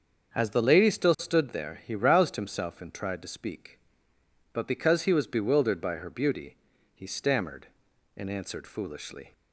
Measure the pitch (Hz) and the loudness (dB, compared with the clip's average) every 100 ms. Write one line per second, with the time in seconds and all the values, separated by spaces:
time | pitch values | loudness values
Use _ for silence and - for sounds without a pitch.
0 | _ _ _ - 110 123 117 170 214 - | _ _ _ -4 0 2 6 6 6 4
1 | 175 156 - 165 135 82 76 82 - 107 | 2 2 2 0 0 -6 -8 -10 -8 0
2 | 123 170 175 - 98 - 87 - 85 - | 4 6 4 0 -6 -4 -6 -8 -16 -8
3 | 98 90 - - 110 78 - - _ _ | -6 -6 -10 -8 -8 -10 -16 -20 _ _
4 | _ _ _ _ _ 120 - 127 160 170 | _ _ _ _ _ -8 -4 0 2 2
5 | 196 165 110 117 104 147 113 90 90 82 | 2 2 2 -2 2 2 2 0 -4 -6
6 | 85 82 110 - 71 _ _ _ _ _ | -8 -2 -2 -2 -10 _ _ _ _ _
7 | 92 - 143 127 82 67 - _ _ _ | -12 -4 0 0 -2 -10 -20 _ _ _
8 | _ - 98 101 - 80 - - 90 73 | _ -10 -6 -6 -6 -10 -10 -8 -8 -8
9 | - - - _ _ | -12 -14 -18 _ _